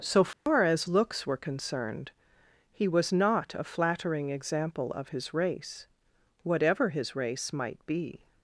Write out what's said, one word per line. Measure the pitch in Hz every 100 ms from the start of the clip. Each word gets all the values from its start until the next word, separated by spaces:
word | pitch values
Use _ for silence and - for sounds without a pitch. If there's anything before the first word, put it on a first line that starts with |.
So | - 202
far | 180 - 302 294
as | 175 165 -
looks | 180 233 - -
were | 131
concerned, | - 139 - 135 110 120 139 _ _ _ _ _ _
he | _ 202
was | 170 170
not | 180 202 220 143
a | - -
flattering | - 165 170 175 151 143
example | 139 - 156 160 156 123
of | - 139
his | 135 -
race, | 156 180 - - - - _ _ _ _ _
whatever | 170 165 156 196 233
his | 147 120 135
race | 120 127 -
might | 143 117 - -
be. | 160 151 - _ _